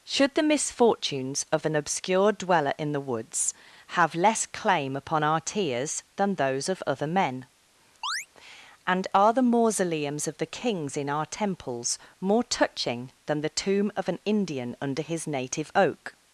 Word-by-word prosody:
Should 275 -1 +3
the 315 -2 +3
misfortunes 145 - +2
of 155 0 +1
an 155 -1 -1
obscure 185 +7 +2
dweller 180 -8 +2
in 150 -1 -3
the 140 -1 -3
woods 115 -4 -1 0.3
have 170 -2 +3
less 210 +6 +3
claim 165 -10 0
upon 155 +3 -1
our 155 +2 +3
tears 155 - -2
than 200 0 +1
those 135 -3 0
of 190 -1 -3
other 145 0 -1
men? 140 -7 0 1.4
And 185 +1 +2
are 205 +4 +7
the 265 - +2
mausoleums 185 - +2
of 155 0 -6
the 160 - -3
kings 165 - -4
in 145 -1 -3
our 150 +2 -1
temples 140 - -3 0.2
more 205 +6 +3
touching 130 - -1
than 150 0 -1
the 155 - -2
tomb 200 +5 0
of 190 - -4
an 185 - -2
Indian 160 - -2
under 140 +3 -3
his 160 0 -6
native 145 +2 -4
oak? - - +2
160 Hz, 160 wpm, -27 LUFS, 140-195 Hz, 1.4 s, are